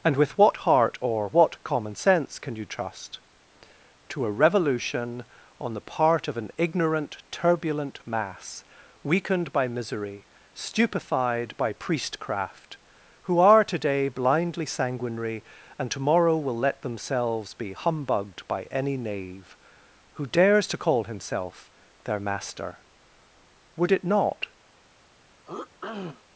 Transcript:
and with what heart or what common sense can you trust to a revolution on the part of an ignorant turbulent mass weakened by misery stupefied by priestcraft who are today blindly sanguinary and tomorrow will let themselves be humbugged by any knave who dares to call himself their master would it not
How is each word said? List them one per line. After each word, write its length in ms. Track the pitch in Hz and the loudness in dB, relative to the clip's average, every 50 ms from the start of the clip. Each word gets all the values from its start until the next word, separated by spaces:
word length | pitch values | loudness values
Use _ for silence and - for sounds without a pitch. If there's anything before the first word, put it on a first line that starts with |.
| - | 2
and 140 | 170 135 | 2 4
with 200 | 135 147 - - | 4 2 2 6
what 200 | - 202 220 - | 6 6 6 6
heart 400 | - - 180 151 131 117 107 - - | 0 2 4 6 6 6 4 2 -2
or 280 | 123 123 113 110 104 98 | -2 -2 0 0 -2 2
what 340 | 110 170 165 - - - _ | 6 6 6 6 4 -10 _
common 320 | - 147 123 107 107 104 | -2 -2 -2 -2 -4 -8
sense 440 | - - 196 190 170 135 - - - | 0 4 4 4 4 2 -4 -10 -12
can 160 | - 139 117 | -10 -8 -8
you 100 | 110 107 | -8 -8
trust 540 | - - - 98 92 - - - - - - _ _ _ _ _ _ _ _ - - - - - _ _ _ _ _ | -8 -8 -8 -8 -8 -8 -14 -16 -16 -16 -18 _ _ _ _ _ _ _ _ -20 -20 -20 -20 -20 _ _ _ _ _
to 160 | - 151 123 | -6 -4 -2
a 60 | 107 | -2
revolution 920 | 104 110 147 170 180 202 170 147 131 120 - - - 127 120 120 120 123 117 _ - - - - _ _ | 2 4 4 6 6 4 2 2 0 0 -2 -4 -4 -4 -4 -4 -8 -10 -12 _ -20 -20 -20 -20 _ _
on 140 | - 123 113 | -8 -6 -6
the 80 | 107 | -6
part 460 | - - - - 156 160 165 151 - | -10 -10 0 2 4 4 4 2 0
of 80 | - 113 | -4 -6
an 140 | 117 110 - - | -6 -8 -8 -2
ignorant 600 | - 170 170 160 180 165 160 156 156 147 - - - _ _ | -2 -2 0 0 0 0 2 0 0 -4 -6 -10 -18 _ _
turbulent 680 | - - - 170 175 170 - 156 151 147 147 139 - - - | -10 0 2 2 2 4 0 -4 -2 -2 -4 -6 -8 -12 -8
mass 600 | 120 113 110 104 95 90 - - - - - - _ - - - - _ _ - | -4 -4 -4 -4 -4 -8 -14 -14 -16 -16 -16 -18 _ -20 -20 -20 -20 _ _ -2
weakened 480 | 139 165 196 - - 190 180 170 143 | 0 0 0 2 0 -2 0 -2 -2
by 160 | - 147 131 123 | 0 0 0 0
misery 580 | 120 123 117 - - 107 104 101 101 101 _ _ _ - - _ | -2 -6 -6 -6 -6 -6 -6 -8 -8 -12 _ _ _ -20 -20 _
stupefied 1000 | _ - - - - 214 233 226 - 175 - - 156 131 127 123 120 117 120 113 - | _ -14 -14 -4 2 2 2 2 0 -6 -4 -2 0 0 0 0 0 -2 -4 -6 -4
by 160 | - 135 113 | -2 -2 -2
priestcraft 1040 | 104 _ - - 170 131 - - - - - - 110 98 95 92 - - - _ - - _ _ _ _ - _ _ _ _ | -2 _ -4 -2 -2 -2 -2 -8 -10 -10 -6 -6 -4 -4 -4 -6 -8 -20 -20 _ -20 -20 _ _ _ _ -20 _ _ _ _
who 140 | - 180 170 | 0 4 6
are 240 | 180 202 214 220 | 8 8 8 8
today 460 | 208 - 185 151 160 147 139 139 139 139 | 6 2 -2 -2 0 0 0 2 0 -2
blindly 580 | 131 135 123 127 143 160 175 175 165 175 156 | -2 0 2 4 4 4 2 -2 -4 -6 -6
sanguinary 800 | - - - 135 123 127 120 123 120 113 113 113 113 113 110 - - - - - - - - | -6 -4 -4 -2 -2 -2 -4 -6 -6 -4 -4 -6 -6 -6 -8 -10 -16 -20 -20 -20 -20 -8 -6
and 120 | 135 120 | -6 -4
tomorrow 460 | - 135 135 143 160 175 170 170 160 | -4 -2 0 2 4 4 4 4 2
will 220 | 160 147 135 120 117 | 2 0 -2 -2 0
let 240 | 123 139 - - | 0 0 0 -2
themselves 720 | - 131 117 107 - - 143 123 120 117 113 113 107 - - | -6 -8 -6 -6 -6 -2 -2 0 0 0 -2 -2 -6 -10 -10
be 180 | - 117 98 | -10 -8 -8
humbugged 680 | 95 - - 170 160 156 143 123 120 101 101 101 92 - - - | -8 -2 -2 -2 -2 -2 -2 0 0 0 -2 -4 -12 -18 -6 -6
by 180 | 110 98 98 - | -6 -6 -6 -4
any 240 | 131 135 135 139 139 | -4 -2 -2 -2 -2
knave 600 | 131 120 110 104 98 95 92 92 98 95 - - _ _ - - - - _ _ _ _ _ _ | -4 -4 -4 -4 -6 -6 -8 -12 -14 -16 -20 -20 _ _ -20 -20 -20 -20 _ _ _ _ _ _
who 120 | - 143 | -8 -8
dares 400 | 123 - 165 185 202 208 208 196 | 0 2 4 4 6 6 4 2
to 120 | - - - | 0 -6 -2
call 260 | - 170 143 120 104 | 0 0 0 0 0
himself 680 | - 113 98 - - 131 101 92 90 - - - - _ _ _ _ _ _ _ | -4 -8 -10 -8 -6 -4 -4 -4 -6 -10 -14 -20 -20 _ _ _ _ _ _ _
their 140 | - 107 101 | -4 -4 -2
master 580 | 101 101 98 98 - - - - 95 90 - - _ _ _ _ _ _ _ _ _ _ _ _ _ _ _ _ _ _ _ | -2 -2 -4 -4 -6 -10 -10 -10 -10 -10 -10 -14 _ _ _ _ _ _ _ _ _ _ _ _ _ _ _ _ _ _ _
would 160 | - 175 175 | -2 2 2
it 120 | 190 - - | 2 0 2
not 460 | 170 202 208 143 101 - - - - _ _ _ _ _ _ _ _ _ _ _ _ _ _ _ _ _ _ _ - 170 - - _ _ _ - 214 226 202 190 165 - - _ _ _ | 0 2 2 2 0 -2 -4 -12 -14 _ _ _ _ _ _ _ _ _ _ _ _ _ _ _ _ _ _ _ -12 -10 -10 -10 _ _ _ -12 -10 -10 -8 -10 -10 -12 -14 _ _ _